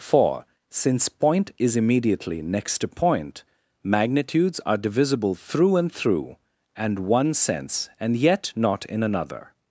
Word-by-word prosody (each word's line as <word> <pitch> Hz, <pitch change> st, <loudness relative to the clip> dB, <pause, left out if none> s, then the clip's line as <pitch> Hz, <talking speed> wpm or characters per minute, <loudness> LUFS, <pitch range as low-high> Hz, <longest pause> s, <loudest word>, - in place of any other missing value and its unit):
For, 65 Hz, -1 st, +3 dB, 0.2 s
since 130 Hz, -2 st, +1 dB
point 170 Hz, +7 st, +1 dB
is 120 Hz, -1 st, +1 dB
'immediately 110 Hz, -8 st, +1 dB
next' 95 Hz, +6 st, -2 dB
to -, -, -2 dB
point, 70 Hz, -2 st, -1 dB, 0.4 s
magnitudes 145 Hz, -, +1 dB
are 105 Hz, +1 st, +1 dB
'divisible 110 Hz, -1 st, 0 dB
through 175 Hz, -, +2 dB
and 175 Hz, -1 st, +1 dB
through' 65 Hz, -, -2 dB, 0.4 s
and 105 Hz, -2 st, -3 dB
one 125 Hz, +11 st, +2 dB
sense, 75 Hz, -, -1 dB
and 115 Hz, +2 st, -1 dB
yet 170 Hz, -, +2 dB
not 110 Hz, -3 st, 0 dB
in 110 Hz, +1 st, -4 dB
another. 105 Hz, -5 st, -4 dB
115 Hz, 135 wpm, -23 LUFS, 100-145 Hz, 0.4 s, For